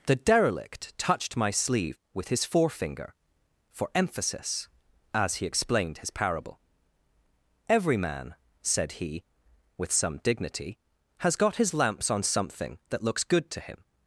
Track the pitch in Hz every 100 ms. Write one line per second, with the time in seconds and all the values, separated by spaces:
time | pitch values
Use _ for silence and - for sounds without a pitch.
0 | - 131 - 226 165 80 - - - -
1 | - 180 - 123 104 - - 123 80 -
2 | _ 95 - 123 - 170 165 - 82 67
3 | 67 _ _ _ _ _ _ - 104 180
4 | 185 - - - - - - _ _ _
5 | _ 110 95 - 92 - - 117 85 76
6 | 98 - 101 80 - - _ _ _ _
7 | _ _ _ _ _ _ - 226 175 113
8 | 87 69 64 - _ _ - - 76 -
9 | 85 80 _ _ _ _ _ - 87 -
10 | 90 69 - 117 87 - 71 - _ _
11 | _ _ 180 - 208 - 220 151 120 104
12 | - 104 98 - 98 - 67 - _ -
13 | 113 - - 175 - - - - _ _